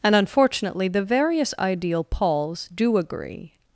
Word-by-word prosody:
And 210 Hz, 0 st, +6 dB
unfortunately 200 Hz, -4 st, +2 dB
the 200 Hz, +2 st, 0 dB
various 285 Hz, +6 st, +1 dB
ideal 175 Hz, -3 st, -1 dB
Pauls 160 Hz, -2 st, -2 dB
do 225 Hz, +4 st, +2 dB
agree. 70 Hz, -, -7 dB
190 Hz, 130 wpm, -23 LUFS, 170-230 Hz, -, And